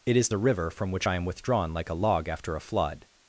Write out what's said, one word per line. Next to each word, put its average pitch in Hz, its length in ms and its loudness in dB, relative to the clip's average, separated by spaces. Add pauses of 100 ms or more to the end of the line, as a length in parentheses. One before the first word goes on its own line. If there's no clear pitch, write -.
It 120 120 4
is 120 140 4
a 104 60 0
river 98 320 2
from 95 200 -4
which 92 180 0
I 92 100 2
am 90 100 -2
withdrawn 90 480 0
like 82 160 -4
a 82 40 -2
log 85 340 2
after 80 280 -6
a 71 40 -4
flood." 80 480 -2 (200)